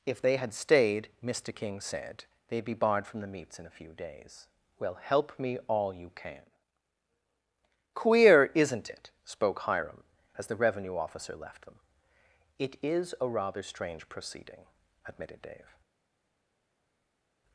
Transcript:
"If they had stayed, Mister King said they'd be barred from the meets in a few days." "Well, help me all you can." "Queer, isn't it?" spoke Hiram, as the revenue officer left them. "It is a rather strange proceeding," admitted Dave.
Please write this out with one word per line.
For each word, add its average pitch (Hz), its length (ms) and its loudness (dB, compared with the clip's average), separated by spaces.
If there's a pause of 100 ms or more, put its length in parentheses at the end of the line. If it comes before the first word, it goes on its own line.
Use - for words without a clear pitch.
"If 127 160 -4
they 131 160 2
had 123 160 -6
stayed, 107 560 4 (120)
Mister 117 300 -6
King 101 280 -8
said - 460 -10 (220)
they'd 117 180 -6
be 120 80 -6
barred 104 320 2
from 110 160 -10
the 98 120 -10
meets 87 260 -14
in 85 80 -14
a - 100 -20
few 82 160 -16
days." 76 540 -14 (320)
"Well, 92 160 -4
help 147 420 0
me 123 300 -4
all 104 260 0
you 87 160 -14
can." 76 320 -14 (1500)
"Queer, 220 520 10 (100)
isn't 135 340 2
it?" - 240 -16 (140)
spoke - 360 -2
Hiram, 87 440 -4 (320)
as 104 100 -12
the 113 80 -6
revenue 98 420 0
officer - 380 -8
left - 300 -16
them. - 160 -20 (760)
"It 135 220 -4
is 170 380 0
a 131 80 0
rather 101 340 -2
strange 85 460 -10
proceeding," - 600 -14 (380)
admitted - 360 -14
Dave. - 340 -18 (1800)